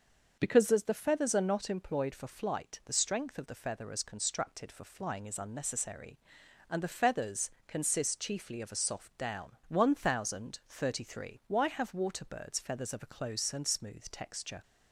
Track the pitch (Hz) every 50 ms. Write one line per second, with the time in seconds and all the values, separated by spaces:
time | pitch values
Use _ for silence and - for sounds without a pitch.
0 | _ _ _ _ _ _ _ _ - - - 240 214 - 220 208 - - 214 -
1 | - 302 302 302 294 240 - 202 190 185 196 208 - - 196 185 - - 160 143
2 | 135 135 135 - - 127 - - - 208 147 101 - _ - - _ - - -
3 | - - 190 233 294 277 - - 131 - 117 - - 127 113 - 113 104 104 104
4 | - - - 104 - - - - - - _ - - - - - 101 - - -
5 | 190 175 107 98 104 107 104 - 98 104 113 143 139 - 247 233 - 107 - -
6 | - - - _ _ - - - - - - - - - 175 170 175 170 - -
7 | 240 247 254 - 117 104 101 - - - - _ _ - - 156 151 - - 160
8 | 143 - - _ - - 208 190 - - 120 117 110 - 104 - - - 110 -
9 | - - _ - 131 117 107 95 78 69 - _ - - 156 180 226 269 285 -
10 | - 160 131 117 107 - 104 98 110 123 - - _ _ - - 151 131 117 -
11 | - - - 113 101 92 - - _ _ 196 226 269 311 - - 254 - - 180
12 | 185 190 - - - - - - - - - - - - 131 131 131 - - 120
13 | - - - - 135 120 110 107 - - - 143 143 - - - - 104 - -
14 | - - - - - - - - - - 208 - - _ _ _ _ _